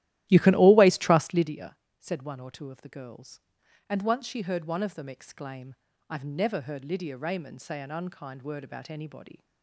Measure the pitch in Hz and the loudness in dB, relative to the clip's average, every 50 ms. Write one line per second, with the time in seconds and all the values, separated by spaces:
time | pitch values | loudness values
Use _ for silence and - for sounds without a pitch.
0 | _ _ _ _ _ _ 196 170 - 190 190 - 185 190 214 214 202 185 - - | _ _ _ _ _ _ 6 8 8 6 6 10 10 10 10 10 8 8 6 2
1 | - - 170 151 - - - 175 165 147 151 127 92 80 _ _ _ _ _ _ | 4 4 4 4 4 0 -2 -2 -2 -2 -6 -12 -14 -16 _ _ _ _ _ _
2 | _ - 180 135 127 147 139 127 127 131 - - 151 135 131 _ _ 139 - 143 | _ -10 -10 -8 -8 -12 -12 -12 -14 -16 -16 -14 -14 -14 -16 _ _ -18 -16 -16
3 | 127 120 110 - 127 - - _ _ _ _ _ _ _ _ _ _ _ 202 196 | -16 -16 -16 -18 -20 -20 -20 _ _ _ _ _ _ _ _ _ _ _ -6 -2
4 | 196 220 233 269 247 - - 240 190 180 185 175 156 160 165 180 208 196 - - | 0 0 -2 -2 -4 -10 -8 -8 -6 -4 -4 -6 -4 -6 -4 -4 -4 -6 -8 -10
5 | 139 135 131 _ - - - - 147 135 135 131 127 135 127 _ _ _ _ _ | -12 -12 -14 _ -20 -20 -16 -14 -12 -12 -12 -14 -16 -18 -20 _ _ _ _ _
6 | _ _ 160 139 135 147 143 156 196 226 220 165 123 143 147 135 127 143 180 185 | _ _ -10 -8 -8 -8 -4 -2 -2 -2 -2 -6 -8 -8 -10 -10 -8 -8 -8 -6
7 | 185 151 131 123 143 165 190 185 147 131 - 127 - - 156 147 139 135 151 165 | -6 -10 -10 -8 -6 -6 -6 -6 -8 -12 -16 -18 -12 -12 -10 -10 -10 -10 -10 -10
8 | 180 185 - - 151 135 131 139 123 147 151 143 135 - - 127 - - 156 151 | -10 -10 -12 -14 -14 -14 -14 -12 -12 -12 -10 -10 -12 -12 -14 -14 -14 -12 -12 -12
9 | 156 151 135 - - - - _ _ _ _ _ | -12 -12 -14 -18 -18 -20 -20 _ _ _ _ _